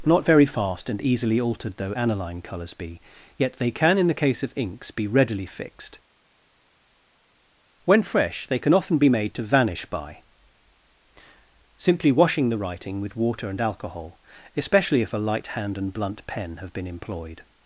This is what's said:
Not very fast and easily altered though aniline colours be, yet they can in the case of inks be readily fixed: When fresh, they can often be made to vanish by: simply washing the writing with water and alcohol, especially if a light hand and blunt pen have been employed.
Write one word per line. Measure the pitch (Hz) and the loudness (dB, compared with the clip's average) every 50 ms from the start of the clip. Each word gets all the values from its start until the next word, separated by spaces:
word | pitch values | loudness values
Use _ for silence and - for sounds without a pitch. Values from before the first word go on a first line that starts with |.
| - | 4
Not | 156 165 175 165 | 4 2 4 4
very | - 160 151 143 | 6 8 8 6
fast | 139 - 120 101 95 90 - - - | 6 4 -2 -2 -2 -4 -6 -6 -6
and | 110 101 | -6 -2
easily | - 135 123 113 120 113 110 120 | 0 0 0 2 2 0 0 0
altered | 123 120 113 - - 113 95 | 0 -2 -4 -4 -6 -10 -6
though | - 98 95 | -6 -6 -6
aniline | 104 120 120 117 107 98 90 85 87 87 | -2 0 0 0 0 -2 -4 -6 -8 -10
colours | - - 98 87 85 82 | -10 -10 -10 -10 -10 -10
be, | - - 90 82 85 - _ - - - - _ _ | -10 -10 -10 -12 -12 -16 _ -20 -20 -20 -20 _ _
yet | - 131 127 - | -2 -2 -2 0
they | - 127 120 | -2 -2 -2
can | 117 - 160 165 190 | 0 2 2 2 4
in | 196 180 170 | 4 4 2
the | 160 | 2
case | - 151 139 120 - | 2 2 0 0 0
of | - 127 - | -4 -6 -4
inks | - 120 92 92 - - - | -6 -6 -6 -8 -10 -14 -8
be | - - 107 | -6 -4 -4
readily | 101 107 131 135 113 110 95 95 | 2 4 4 4 4 0 -6 -6
fixed: | - - - - - _ - - - - - _ _ _ _ _ _ _ _ _ _ _ _ _ _ _ _ _ _ _ _ _ _ _ _ _ _ _ _ _ _ _ _ _ _ _ _ _ | -10 -10 -12 -12 -12 _ -16 -18 -16 -18 -20 _ _ _ _ _ _ _ _ _ _ _ _ _ _ _ _ _ _ _ _ _ _ _ _ _ _ _ _ _ _ _ _ _ _ _ _ _
When | 175 196 220 | 4 4 4
fresh, | - - - 196 110 85 - - - | 4 2 0 0 0 0 -4 -8 -6
they | - 127 117 | -4 -4 0
can | - 147 165 | 4 4 4
often | 190 170 - 175 139 | 4 4 2 2 4
be | 147 139 | 6 4
made | 123 110 107 104 | 4 4 0 -4
to | _ - | _ -6
vanish | 113 107 143 135 123 104 87 - - | 2 6 6 6 6 4 -2 -6 -8
by: | - - 80 73 73 76 - _ _ _ _ _ _ _ _ _ _ _ _ _ _ _ _ _ _ _ - - - _ _ _ _ _ _ _ _ _ _ | -6 -6 -6 -6 -8 -14 -18 _ _ _ _ _ _ _ _ _ _ _ _ _ _ _ _ _ _ _ -20 -20 -20 _ _ _ _ _ _ _ _ _ _
simply | - 185 180 170 - 151 | 2 2 2 4 2 2
washing | 127 131 170 165 - 160 135 117 | 4 6 4 4 4 0 0 0
the | 117 104 | -2 -4
writing | 101 90 90 87 - 98 95 98 | -4 -6 -8 -8 -10 -8 -8 -6
with | 101 101 - | -8 -8 -4
water | 113 113 117 113 - - 101 | -2 -2 -2 -2 -4 -6 -8
and | 95 95 | -4 -2
alcohol, | 117 110 98 - - 87 80 85 80 82 - _ _ - - - - - _ | -2 -4 -4 -6 -12 -10 -10 -10 -12 -14 -16 _ _ -20 -20 -20 -20 -8 _
especially | 151 - - - 196 180 - 151 123 | -6 -2 2 2 2 4 4 2 2
if | 110 - - | 2 0 -2
a | 107 | -4
light | 107 107 107 113 - | -2 -2 -2 -4 -6
hand | - - 120 104 101 98 98 | -8 -8 -6 -6 -6 -4 -4
and | 98 98 95 | -6 -6 -4
blunt | 107 104 98 104 - - | -4 -4 -4 -6 -10 -12
pen | - - 117 98 85 82 78 | -10 -10 -8 -8 -10 -10 -12
have | 95 90 _ | -14 -10 _
been | 95 90 | -8 -8
employed. | 90 85 85 - - 98 85 82 80 82 - - _ _ _ _ | -8 -10 -10 -10 -10 -10 -10 -10 -12 -14 -16 -20 _ _ _ _